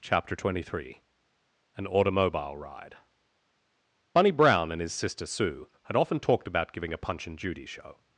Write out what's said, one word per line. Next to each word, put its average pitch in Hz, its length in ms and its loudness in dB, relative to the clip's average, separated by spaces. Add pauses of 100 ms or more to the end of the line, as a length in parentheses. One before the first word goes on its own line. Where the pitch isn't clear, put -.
CHAPTER 90 320 0
twenty 92 380 -4
three 64 300 -10 (720)
AN 98 100 -8
AUTOMOBILE 92 720 2
RIDE 71 380 -16 (1160)
Bunny 196 180 6
Brown 117 400 4
and 82 100 -4
his 85 120 -4
sister - 340 -6
Sue 71 400 -4 (160)
had - 140 -4
often 156 240 0
talked - 260 2
about 87 240 -2
giving 82 220 -6
a 80 40 -6
Punch - 300 -8
and 82 100 -10
Judy - 280 -8
show. - 340 -18 (180)